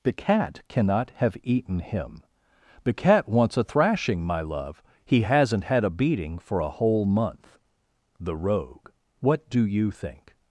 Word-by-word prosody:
The - - +1
cat 205 +1 0
cannot 120 +2 0
have 120 -2 0
eaten 125 -7 -1
him. 85 - -8 0.6
The 120 - +1
cat 195 - +4
wants 115 +1 +3
a 120 - +2
thrashing, 150 - +1
my 85 -1 -2
love, 80 -2 -8 0.2
he 125 - +4
hasn't 120 -5 +3
had 125 -3 +2
a 100 - +1
beating 85 - -2
for - - -4
a - - -3
whole 110 -2 +1
month, 105 +2 -2 0.6
the 85 -1 -6
rogue. 95 +3 -4 0.3
What 150 +3 +1
do 120 -2 +3
you 105 0 0
think? - - -13
115 Hz, 160 wpm, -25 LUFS, 95-130 Hz, 0.6 s, cat